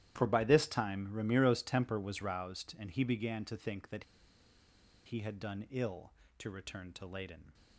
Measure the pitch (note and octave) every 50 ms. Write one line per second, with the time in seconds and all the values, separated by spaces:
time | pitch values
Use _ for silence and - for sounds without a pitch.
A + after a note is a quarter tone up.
0 | _ - _ - B2 G#2+ A#2 A2+ A2+ A2 D3 D#3 - - - B2+ A2 G2+ G2 G2
1 | G2 G2 G#2 A2 A2 G#2+ A#2+ C3 C3+ B2+ A#2+ - - - - B2+ B2 - A2 G#2
2 | F#2+ G2+ G2 - G#2 G2+ F#2 F#2 F#2 F2+ F#2 - - - - - G#2+ F#2+ E2+ C3
3 | C3 B2 B2 G#2 A2 A2+ A2+ A2 G#2 - A2+ G2+ - A2 G2+ G2 - - - G#2
4 | - - - - - - _ _ - - _ _ _ _ _ _ - _ _ _
5 | _ - A#2+ A2+ G#2 A2 G#2+ G2 G2+ G#2 G2 G2 G#2+ - C3+ B2+ B2 G#2+ F#2 E2+
6 | E2 - _ _ - _ _ _ - A2+ F#2+ F#2+ - - - G2 F2+ F2+ F2 -
7 | G2 F2 F#2 F#2+ F#2+ F2 E2+ D#2 D#2+ D#2+ - - - _ -